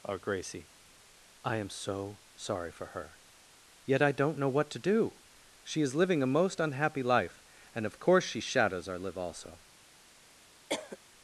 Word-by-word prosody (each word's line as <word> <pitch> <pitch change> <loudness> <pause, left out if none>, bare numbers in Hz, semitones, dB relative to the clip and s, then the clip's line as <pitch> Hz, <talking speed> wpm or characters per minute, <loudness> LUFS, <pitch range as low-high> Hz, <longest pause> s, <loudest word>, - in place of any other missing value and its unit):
Our - - -5
Gracie - - -6 0.8
I 110 - -1
am 105 -3 -5
so 100 +1 -6 0.2
sorry - - -5
for - - -12
her, - - -12 0.7
yet 135 +1 +3
I 145 -1 +7
don't 145 +2 +1
know 135 -1 +1
what 150 +3 +2
to 120 - -7
do. 210 - +3 0.5
She 160 - -2
is 140 -2 0
living 180 -4 +4
a - - +2
most 170 +7 +3
unhappy 150 -2 0
life, 120 -7 +2 0.3
and 115 -2 -3
of - - -7
course 180 +1 +6
she 115 - -4
shadows 95 -3 +1
our 90 -1 -5
live 95 +1 -8
also. 90 -3 -9
135 Hz, 160 wpm, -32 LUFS, 105-155 Hz, 0.8 s, I